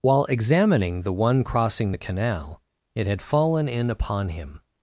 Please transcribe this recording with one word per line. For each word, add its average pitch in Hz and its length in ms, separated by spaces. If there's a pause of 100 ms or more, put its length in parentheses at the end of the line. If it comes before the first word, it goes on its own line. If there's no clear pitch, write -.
While 135 220
examining 120 760
the 92 100
one 120 300
crossing 113 480
the 92 80
canal, 92 640 (340)
it 113 100
had 101 160
fallen 156 460
in 120 240
upon 101 380
him. 78 320 (220)